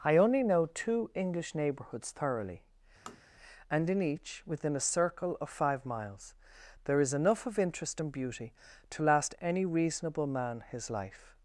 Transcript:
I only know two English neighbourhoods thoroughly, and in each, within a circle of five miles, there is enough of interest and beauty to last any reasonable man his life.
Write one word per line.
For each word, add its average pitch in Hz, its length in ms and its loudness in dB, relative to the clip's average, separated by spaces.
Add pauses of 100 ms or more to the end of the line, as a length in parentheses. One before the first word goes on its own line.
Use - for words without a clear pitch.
I 151 140 6
only 240 240 6
know 180 240 4
two 226 480 -2
English 175 400 -4
neighbourhoods 139 580 -4
thoroughly, 110 520 -4 (1080)
and 160 180 2
in 190 140 2
each, - 420 -4
within 151 300 -2
a 135 60 -2
circle 175 600 0
of 147 80 -6
five 143 360 0
miles, 107 500 -8 (500)
there 143 140 4
is 139 140 4
enough 175 340 2
of 214 140 0
interest 170 400 -2
and 156 120 -4
beauty 127 400 -6 (380)
to - 140 -4
last 151 360 4
any 180 280 0
reasonable 165 580 0
man 123 420 -4
his 120 220 -8
life. 98 560 -6